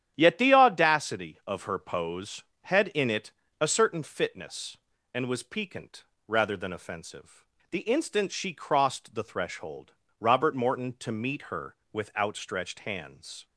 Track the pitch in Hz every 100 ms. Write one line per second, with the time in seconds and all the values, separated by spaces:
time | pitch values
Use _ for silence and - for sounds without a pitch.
0 | _ - 160 170 262 269 254 170 160 151
1 | - 110 82 78 - 95 - 92 - 90
2 | 85 87 101 - _ _ - 190 196 151
3 | 127 107 - _ _ _ 151 - 220 165
4 | - - 165 92 78 - - - _ _
5 | _ 123 127 123 - 214 202 87 - -
6 | _ _ - 110 104 98 95 92 - 87
7 | - 71 - _ _ _ _ 185 208 285
8 | 320 202 190 - 196 160 - 147 139 -
9 | - 113 - 101 87 - 82 69 65 _
10 | _ _ 110 131 156 131 120 123 127 123
11 | - 110 123 143 - 85 67 _ _ 107
12 | 104 107 104 101 - 95 90 - 113 95
13 | 71 71 - - -